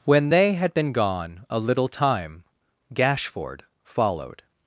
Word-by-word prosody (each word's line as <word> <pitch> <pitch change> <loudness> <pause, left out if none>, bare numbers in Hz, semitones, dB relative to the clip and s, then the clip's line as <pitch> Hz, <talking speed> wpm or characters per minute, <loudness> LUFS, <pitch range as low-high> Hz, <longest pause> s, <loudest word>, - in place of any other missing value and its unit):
When 145 0 +4
they 195 +4 +6
had 180 -1 -1
been 155 -4 0
gone 95 -4 -3
a 115 - -2
little 125 +3 0
time, 95 - -2 0.5
Gashford 135 +2 -1 0.2
followed. - - -3
130 Hz, 130 wpm, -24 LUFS, 105-145 Hz, 0.5 s, they